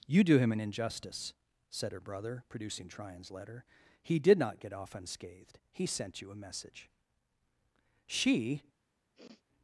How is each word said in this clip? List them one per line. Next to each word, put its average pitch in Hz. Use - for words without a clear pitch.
"You 180
do 165
him 123
an 110
injustice," 107
said 107
her 95
brother, 104
producing 107
Tryon's 92
letter. 98
"He 170
did 175
not 110
get 101
off 95
unscathed. 92
He -
sent -
you 98
a 101
message." -
She 147